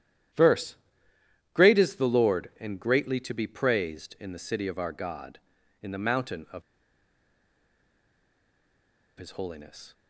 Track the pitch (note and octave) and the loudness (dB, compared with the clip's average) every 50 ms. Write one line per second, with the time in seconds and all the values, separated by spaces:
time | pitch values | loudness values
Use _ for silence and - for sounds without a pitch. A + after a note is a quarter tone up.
0 | _ _ _ _ _ _ _ - E3 D#3+ A#2 - - - - _ _ _ _ _ | _ _ _ _ _ _ _ 4 6 6 6 4 -2 -14 -16 _ _ _ _ _
1 | _ _ _ _ _ _ _ _ _ _ _ - F3+ G3+ A3+ G3 F#3+ - - - | _ _ _ _ _ _ _ _ _ _ _ 8 8 8 8 6 4 2 0 -2
2 | C3+ B2 A#2 B2 A#2 G#2+ F#2+ F2 - - _ _ A2 G#2+ G2+ F2+ - A#2 B2+ C#3+ | 0 2 4 4 4 4 2 0 -4 -10 _ _ -10 -10 -10 -6 0 0 0 0
3 | C3+ C3 C3 A#2+ - - A#2+ G#2+ A2+ - _ - C3+ B2+ A#2 G#2 F2+ D#2+ D#2 D#2+ | 0 -2 -6 -6 -6 -8 -6 -6 -6 -8 _ -2 0 2 2 2 0 -4 -8 -12
4 | - - - _ G#2+ G2 F2+ F2 - - A#2 G#2 G2+ F#2+ F2 F#2 F2 E2+ D#2 - | -16 -20 -18 _ -12 -12 -12 -12 -8 -6 -6 -4 -4 -6 -4 -4 -6 -6 -6 -6
5 | F#2+ F2+ D#2+ C#2+ C#2 C#2 C2+ - _ _ _ _ _ _ _ _ - G2 F#2+ F#2+ | -8 -8 -8 -10 -12 -16 -18 -20 _ _ _ _ _ _ _ _ -12 -10 -8 -4
6 | G2+ A2+ B2 C3 B2 - F#2+ E2 D#2+ _ - F2 _ _ _ _ _ _ _ _ | -2 -2 -2 -2 -4 -6 -10 -12 -12 _ -16 -18 _ _ _ _ _ _ _ _
7 | _ _ _ _ _ _ _ _ _ _ _ _ _ _ _ _ _ _ _ _ | _ _ _ _ _ _ _ _ _ _ _ _ _ _ _ _ _ _ _ _
8 | _ _ _ _ _ _ _ _ _ _ _ _ _ _ _ _ _ _ _ _ | _ _ _ _ _ _ _ _ _ _ _ _ _ _ _ _ _ _ _ _
9 | _ _ _ - F#2 - - - F#2+ F2+ E2 D2+ D2 - - - - - _ _ | _ _ _ -20 -18 -14 -8 -8 -8 -8 -8 -12 -16 -18 -20 -20 -20 -20 _ _
10 | _ | _